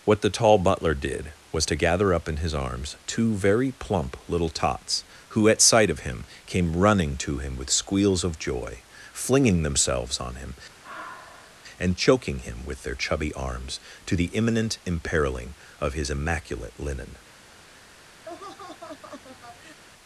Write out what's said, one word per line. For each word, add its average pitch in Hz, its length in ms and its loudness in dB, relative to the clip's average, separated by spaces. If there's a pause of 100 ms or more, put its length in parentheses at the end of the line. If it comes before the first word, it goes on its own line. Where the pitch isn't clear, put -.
What 107 180 6
the 104 100 2
tall 107 260 6
butler 90 380 2
did 71 380 -6 (180)
was 80 160 0
to 85 80 0
gather 87 360 2
up 82 160 0
in 78 100 -4
his 78 180 -4
arms 64 500 -6
two 113 300 0
very 104 360 2
plump 82 460 -4 (100)
little 85 220 0
tots - 560 -2 (240)
who 107 180 4
at 110 140 6
sight 107 300 6
of 71 80 -4
him 60 260 -8 (220)
came 85 280 0
running 90 420 4
to 71 200 -4
him 67 180 -6
with 65 140 -8
squeals 98 540 2
of 85 160 -2
joy, 58 440 -6 (300)
flinging 123 480 4
themselves 65 580 0
on 62 180 -8
him, 64 180 -12 (1200)
and 90 180 0
choking 127 440 4
him 62 240 -12
with 67 180 -10
their 65 140 -6
chubby 76 380 -2
arms, 65 440 -8 (280)
to 98 100 0
the 85 180 0
imminent 110 520 0
imperiling 71 680 -2 (240)
of 71 160 -2
his 73 160 -4
immaculate 73 680 -6
linen. 62 380 -8 (3000)